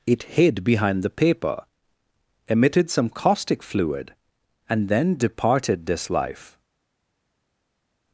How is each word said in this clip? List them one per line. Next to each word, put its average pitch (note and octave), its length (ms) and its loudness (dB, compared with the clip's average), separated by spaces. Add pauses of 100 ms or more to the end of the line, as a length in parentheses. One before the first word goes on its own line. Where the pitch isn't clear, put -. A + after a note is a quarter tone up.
It A#2+ 160 2
hid C#3 400 0
behind G2+ 400 2
the G2 60 -2
paper, - 540 -2 (840)
emitted C#3 420 2
some A#2+ 200 0
caustic - 520 -2
fluid, D2+ 520 -4 (560)
and G#2+ 200 -2
then D3 280 0
departed A#2 720 0
this F2 240 -4
life. C#2 480 -6 (1600)